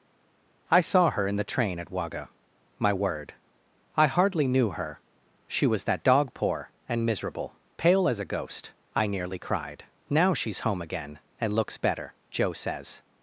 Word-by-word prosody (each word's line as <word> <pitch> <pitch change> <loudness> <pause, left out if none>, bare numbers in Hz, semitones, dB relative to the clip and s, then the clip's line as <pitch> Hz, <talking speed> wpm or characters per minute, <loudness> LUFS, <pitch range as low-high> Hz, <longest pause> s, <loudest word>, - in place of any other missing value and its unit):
I 180 +2 +7
saw 180 -1 +6
her 100 -2 -1
in 100 - -1
the 105 0 -2
train 100 -9 0
at 85 - -9
Wagga. 90 -4 -5 0.5
My 105 -1 +2
word! 95 -7 -3 0.6
I 155 0 +6
hardly 165 -1 +2
knew 125 -5 +3
her. 80 - -7 0.5
She - - +1
was - - +1
that - - -1
dog 130 +1 +4
poor - - -3 0.2
and 115 -1 -1
miserable, 115 -3 -3 0.2
pale 180 +2 +5
as 115 -4 0
a 100 - -4
ghost, - - -3 0.2
I 110 - +3
nearly 95 -2 -4
cried. - - -5 0.2
Now 170 +6 +4
she's 110 - +1
home 105 -5 -1
again, 75 -3 -7 0.2
and 110 - -1
looks 110 +1 +1
better, - - -2 0.2
Joe - - 0
says. - - -1
110 Hz, 170 wpm, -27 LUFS, 95-145 Hz, 0.6 s, I